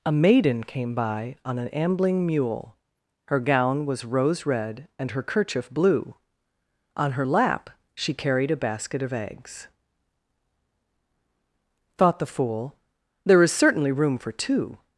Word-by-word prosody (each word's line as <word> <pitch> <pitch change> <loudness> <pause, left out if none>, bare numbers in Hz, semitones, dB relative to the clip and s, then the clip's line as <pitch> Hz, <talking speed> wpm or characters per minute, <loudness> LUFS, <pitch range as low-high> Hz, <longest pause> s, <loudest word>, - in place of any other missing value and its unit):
A 160 - -1
maiden 150 - +5
came 120 -1 -6
by 115 +1 -4
on 125 -1 -4
an 120 - -5
ambling 185 +3 0
mule, 125 - -2 0.5
Her 140 - 0
gown 135 +2 +1
was 135 -4 -4
rose 135 +8 -1
red 120 0 -4
and 130 -2 -6
her 135 -1 -5
kerchief 130 - -2
blue, 185 +6 +1 0.8
On 145 -2 -1
her 135 0 -2
lap - - +1 0.2
she 155 - -3
carried 135 0 -1
a 160 - +2
basket 120 +3 -5
of 130 -1 -4
eggs. 105 -6 -9 2.3
Thought 175 -2 +5
the 155 - -3
fool, 125 -1 -5 0.5
"There 190 -3 +9
is 170 -1 +5
certainly 165 - +4
room 135 -2 +1
for 115 - -8
two." 265 - -3
135 Hz, 140 wpm, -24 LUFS, 125-160 Hz, 2.3 s, There